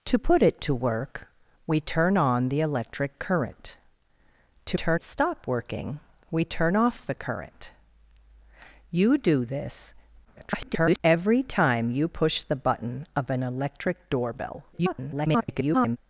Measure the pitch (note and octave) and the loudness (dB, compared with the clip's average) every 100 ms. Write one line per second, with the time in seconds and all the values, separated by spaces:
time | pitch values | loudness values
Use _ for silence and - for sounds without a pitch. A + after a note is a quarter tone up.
0 | - B3 - E4+ F3 - - B2+ B2 A2+ | 2 2 4 6 6 2 -2 0 0 -2
1 | - - - _ _ _ - D#3 - E3 | -6 -12 -18 _ _ _ -2 -2 0 0
2 | F3 G3 C#3 B2 B2+ C#3+ D#3 C3+ A2+ - | 2 4 2 2 0 0 0 -2 -4 -6
3 | C#3 _ - F3+ G#2+ - - - _ _ | -6 _ -2 -2 -2 -8 -14 -14 _ _
4 | _ _ _ _ _ _ - F3+ - E3+ | _ _ _ _ _ _ -4 -2 0 0
5 | - - D#4+ E4 - B2 - A2+ G2 D3 | -2 -2 -2 -2 -4 -4 -4 -8 -8 -10
6 | _ _ _ E3 D#3+ - E3 G3+ A#3+ - | _ _ _ -2 -2 0 2 2 0 -2
7 | - C3+ - G2+ D2 - - - _ _ | -10 -8 -6 -8 -10 -16 -20 -20 _ _
8 | - - _ - - - - - - E3+ | -20 -20 _ -20 -20 -20 -20 -20 -6 2
9 | G#3 C#4+ F#3 C#3 A2+ C3+ - - - - | 4 4 4 2 0 -6 -8 -10 -12 -16
10 | _ - _ - - - - - D#3+ F#3 | _ -20 _ -20 -6 -6 -4 0 2 4
11 | E3 E3+ F#3+ A#3+ C4 - D#3 A#2 A#2 B2+ | 4 4 4 2 0 2 2 2 0 0
12 | E3 - D#3 - - C3+ C3 A#2+ A#2 B2+ | -2 0 0 0 -4 -2 0 -2 -4 -8
13 | D#3 - B2+ C3 B2+ B2+ C#3+ _ F#3 F3 | -6 -6 -2 -4 -2 -4 -6 _ -4 -4
14 | _ C3 B2 - - - - - F3 D#4+ | _ -2 -2 -6 -10 -10 -16 -2 -2 -2
15 | C3 C#3 D3+ D3 - - C#3 E3 A#2+ A#3+ | -8 -2 2 2 0 -2 0 2 0 -2